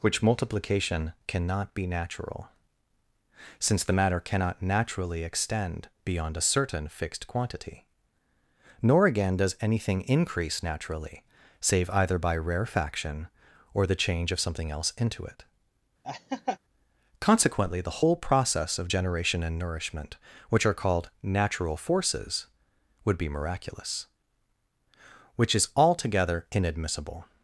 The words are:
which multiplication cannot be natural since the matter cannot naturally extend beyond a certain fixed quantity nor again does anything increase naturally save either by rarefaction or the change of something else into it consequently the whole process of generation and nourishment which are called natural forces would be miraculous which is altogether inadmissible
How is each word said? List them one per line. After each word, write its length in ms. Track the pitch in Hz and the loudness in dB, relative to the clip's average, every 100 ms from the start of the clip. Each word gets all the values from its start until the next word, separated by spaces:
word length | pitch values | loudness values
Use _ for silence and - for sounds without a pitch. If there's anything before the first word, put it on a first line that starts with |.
which 220 | 110 - | 2 4
multiplication 880 | 107 120 123 104 - 101 - 85 80 - - | 4 2 0 -4 0 -2 0 -2 -4 -8 -6
cannot 460 | 95 87 98 98 | -2 0 -2 -2
be 120 | - 92 | -4 -2
natural 600 | 87 85 - - - - _ _ _ _ _ _ _ _ _ - - | -2 -4 -8 -10 -10 -14 _ _ _ _ _ _ _ _ _ -20 -6
since 240 | - 104 | 0 0
the 140 | - 92 | 2 2
matter 240 | 95 90 | 4 0
cannot 400 | - 95 90 - | -2 0 0 -2
naturally 640 | 92 101 117 - 90 82 82 | 0 0 0 -4 -6 -4 -6
extend 640 | - - 110 92 82 - _ - | -4 -2 -2 -2 -6 -12 _ -4
beyond 320 | 87 78 80 | -2 -2 -2
a 100 | - | 0
certain 400 | 139 135 80 76 | 2 0 -4 -8
fixed 400 | - 82 - - | -6 -8 -8 -6
quantity 580 | 123 123 - - - _ _ _ _ _ _ _ _ - - | -4 -4 -8 -12 -16 _ _ _ _ _ _ _ _ -20 0
nor 240 | 113 156 202 | 6 6 6
again 300 | 104 98 92 | 4 2 2
does 220 | 98 - | 0 2
anything 400 | 107 110 - 95 92 | 0 0 2 0 2
increase 560 | 139 170 - 80 - | 2 2 -2 -4 -4
naturally 640 | 85 76 - 80 78 - _ _ - _ | -4 -6 -6 -8 -8 -14 _ _ -20 _
save 300 | - 95 87 | 2 2 4
either 280 | 98 92 90 | 2 4 2
by 200 | 87 82 | 2 0
rarefaction 920 | 82 87 117 101 76 - 80 73 80 _ _ - _ | 0 -2 0 -2 -2 -4 -6 -8 -10 _ _ -20 _
or 120 | 104 95 | 0 2
the 160 | 92 | 2
change 300 | - 85 87 | 0 0 0
of 80 | 90 | -2
something 320 | - 80 80 | -2 -4 -6
else 220 | 73 - - | -4 -4 -2
into 300 | 117 - - | -2 -2 -12
it 180 | - - _ _ _ _ _ - - _ 262 - 254 _ _ _ _ _ _ | -14 -20 _ _ _ _ _ -14 -14 _ -6 -4 -6 _ _ _ _ _ _
consequently 640 | - 226 - - 90 90 | 4 6 4 2 0 -2
the 200 | 87 - | -6 2
whole 180 | 160 170 | 4 4
process 600 | - 135 123 - 78 - | 4 4 4 0 -2 -4
of 120 | 87 | 0
generation 560 | 95 92 85 85 87 | 2 2 0 -2 -2
and 160 | 82 82 | -2 -2
nourishment 580 | 87 80 - 80 73 - - - - | -4 -6 -8 -8 -10 -16 -20 -20 0
which 160 | 113 | 2
are 80 | 107 | 2
called 380 | 98 98 87 - _ | 2 2 0 -2 _
natural 560 | 101 98 104 - 87 78 | -2 2 0 0 -4 -4
forces 680 | - 185 - - - - - _ _ _ _ _ | 0 0 0 -4 -6 -8 -8 _ _ _ _ _
would 140 | - 92 | -2 0
be 100 | 78 | -2
miraculous 800 | 73 76 87 - - - - - _ _ _ _ _ _ _ _ _ - - - | -2 -4 -6 -8 -12 -8 -8 -10 _ _ _ _ _ _ _ _ _ -20 -20 -12
which 200 | - 117 | 0 2
is 140 | 107 - - | 2 2 4
altogether 680 | 165 175 120 101 87 85 - | 4 4 0 0 2 -2 -2
inadmissible 760 | 104 87 78 80 - 76 85 - _ | 0 0 -2 -6 -6 -8 -12 -16 _